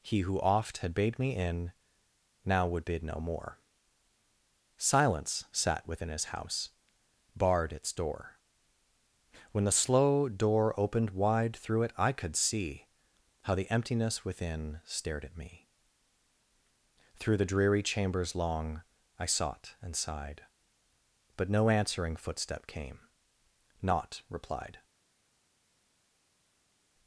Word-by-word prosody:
He 105 -3 0
who 95 +1 -1
oft 105 +4 +2
had 90 -3 -4
bade 110 +6 +1
me 130 +1 0
in, 85 -1 -3 0.7
now 95 -2 +3
would 85 -2 -3
bid 85 -1 -4
no 80 0 -6
more; 80 0 -7 1.2
Silence - - +3
sat - - +1
within 80 0 -7
his 75 0 -1
house; - - -4 0.7
barred 90 -4 +3
its - - -4
door. - - -6 1.1
When 105 -1 +1
the 100 - +3
slow 140 +2 +6
door 110 0 +2
opened 110 +2 +1
wide 110 +4 +2
through 110 +1 0
it 115 0 -1
I 130 - +3
could 90 - -6
see 90 - +1 0.6
How 95 - +1
the 95 0 -3
emptiness 115 -1 0
within 80 -4 -6
stared 75 -1 -4
at 85 - -16
me. 85 +2 -16 1.5
Through 110 -2 +2
the 100 -1 +1
dreary 100 +1 +5
chambers, 95 -4 0
long 80 -1 -3 0.4
I - - -4
sought - - 0
and 85 -4 -8
sighed, 75 -2 -4 0.9
But 95 +1 -2
no 110 +2 +5
answering 95 -6 +2
footstep - - -6
came; - - -11 0.8
naught - - -1
replied. - - -9
95 Hz, 120 wpm, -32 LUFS, 85-110 Hz, 1.5 s, slow